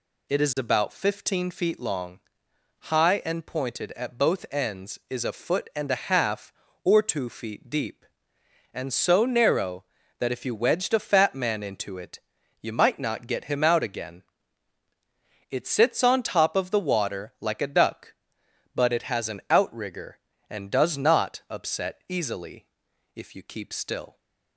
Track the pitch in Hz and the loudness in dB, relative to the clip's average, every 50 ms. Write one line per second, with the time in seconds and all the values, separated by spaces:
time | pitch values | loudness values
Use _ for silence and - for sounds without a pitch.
0 | _ _ _ _ _ _ 139 143 147 143 - 135 123 110 117 107 104 - - - | _ _ _ _ _ _ 2 2 2 2 0 -2 2 2 4 4 4 0 -4 0
1 | - 202 196 - _ - 196 180 180 180 - - 180 170 - - 127 113 98 92 | 0 0 0 0 _ -2 -2 -2 -2 -4 -4 -2 -2 -2 -2 -4 -4 -4 -2 -2
2 | 90 87 90 - _ _ _ _ _ _ _ _ _ _ _ _ - - 160 156 | -4 -8 -12 -18 _ _ _ _ _ _ _ _ _ _ _ _ -6 0 2 4
3 | 160 175 202 202 - 165 165 165 160 - - 160 135 123 - - 110 101 - - | 4 4 2 0 -2 -4 -6 -6 -8 -6 -4 -2 -2 -2 -4 -6 -8 -8 -6 -8
4 | 123 117 120 120 139 156 185 185 - - - 147 135 110 98 95 95 101 - - | -8 -8 -2 0 2 2 2 0 -6 -6 -4 -2 -2 -2 -4 -8 -12 -14 -14 -16
5 | _ _ 131 123 120 110 - - - - 175 196 - - _ 151 147 131 131 - | _ _ -8 -4 -4 -4 -6 -6 -4 -2 -2 -2 -2 -6 _ -8 -2 -2 -4 -4
6 | - - 190 175 135 107 107 - - - _ _ _ _ _ _ _ 180 214 214 | 0 0 2 2 2 0 -2 -4 -8 -20 _ _ _ _ _ _ _ 4 4 4
7 | 214 - - 151 127 117 - - - 110 104 - - 117 127 156 127 101 - _ | 4 2 -4 -4 -4 -6 -8 -8 -10 -8 -10 -10 -10 -4 -4 -2 -2 -4 -8 _
8 | _ _ _ _ _ _ _ _ _ _ _ _ _ _ - 123 131 135 - - | _ _ _ _ _ _ _ _ _ _ _ _ _ _ -8 -8 -6 -4 -2 -2
9 | - - 175 196 233 262 247 233 233 202 143 117 98 92 90 92 _ _ _ _ | 4 4 4 4 4 2 4 4 4 4 4 2 0 -2 -4 -8 _ _ _ _
10 | _ _ _ _ 123 120 123 - - 131 117 101 113 123 156 180 180 - 226 214 | _ _ _ _ -2 -2 -2 -2 -4 -6 -2 0 2 2 2 2 0 0 0 -2
11 | - - - 190 196 202 - 135 127 117 110 104 104 101 98 - - - 95 92 | 2 4 4 4 4 4 2 -4 -2 -2 -2 -4 -6 -8 -8 -8 -10 -8 -8 -8
12 | 90 - - - _ _ _ _ _ _ _ _ - 110 110 127 185 254 - - | -10 -12 -14 -20 _ _ _ _ _ _ _ _ -10 -6 2 2 2 2 2 -2
13 | 135 113 110 - - 117 120 107 - - 143 143 151 160 175 160 127 104 95 101 | -4 -4 -4 -6 -6 -6 -6 -6 -4 -4 -2 0 2 2 2 2 0 -2 -6 -8
14 | 85 82 85 90 _ _ _ _ _ _ _ _ _ _ _ _ _ _ _ _ | -10 -10 -12 -18 _ _ _ _ _ _ _ _ _ _ _ _ _ _ _ _
15 | _ _ _ _ _ _ _ _ _ _ 135 131 - - - - 226 262 - - | _ _ _ _ _ _ _ _ _ _ -8 -8 -6 -2 2 2 2 2 4 2
16 | - 247 254 262 233 - - 180 156 160 - 190 185 185 202 208 180 147 120 107 | 2 4 4 2 0 0 4 4 4 4 2 -2 -2 2 0 0 2 2 2 2
17 | 101 98 101 98 101 120 _ _ - 110 107 - 147 139 143 175 156 101 - _ | 2 0 -2 -6 -8 -10 _ _ -4 -4 -2 -2 -4 0 4 4 4 4 2 _
18 | - - _ _ _ _ _ _ _ _ _ _ _ _ _ - 123 120 120 120 | -20 -20 _ _ _ _ _ _ _ _ _ _ _ _ _ 0 2 2 2 -2
19 | - - 127 117 113 113 107 98 _ _ 156 185 196 - - 117 104 98 87 98 | -2 -2 -4 -4 -2 -4 -8 -10 _ _ 4 4 4 2 -4 -8 -8 -8 -8 -10
20 | 82 85 - _ _ _ _ _ _ _ 107 107 98 101 113 127 151 170 160 139 | -12 -12 -16 _ _ _ _ _ _ _ -10 -8 -6 0 2 2 2 2 0 0
21 | 135 151 165 123 98 - - - _ _ 110 101 - - - - 92 92 - _ | 2 4 4 4 2 -2 -6 -16 _ _ -10 -10 -8 -8 -6 -6 -6 -6 -8 _
22 | _ - 180 180 160 123 110 92 87 82 82 92 _ _ _ _ _ _ _ _ | _ -6 -6 -6 -4 -4 -6 -8 -8 -12 -12 -16 _ _ _ _ _ _ _ _
23 | _ _ _ 113 107 - - 98 - - - 113 104 _ - - - - 113 90 | _ _ _ -14 -14 -12 -14 -16 -16 -10 -10 -10 -10 _ -10 -10 -6 -6 -6 -8
24 | 78 - _ _ _ _ _ _ _ _ _ | -8 -12 _ _ _ _ _ _ _ _ _